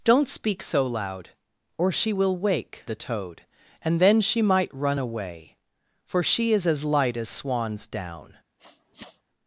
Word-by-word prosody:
"Don't 255 +4 +6
speak 200 -5 -4
so 140 -4 +1
loud, 95 -6 -5 0.5
or 185 +3 +2
she 220 +5 +2
will 195 -2 +2
wake," 190 +1 -2
the 110 - -4
toad, 100 -8 -7 0.4
"and 165 +1 0
then 205 +4 +7
she 220 +2 +2
might 190 -6 +3
run 140 +1 -1
away, 100 -10 -7 0.5
for 180 -1 0
she 230 +5 +3
is 205 -5 +2
as 150 -3 +1
light 145 -5 +2
as 115 -2 -5
swan's 115 -6 -4
down. 85 -5 -9
145 Hz, 150 wpm, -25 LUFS, -, 0.5 s, then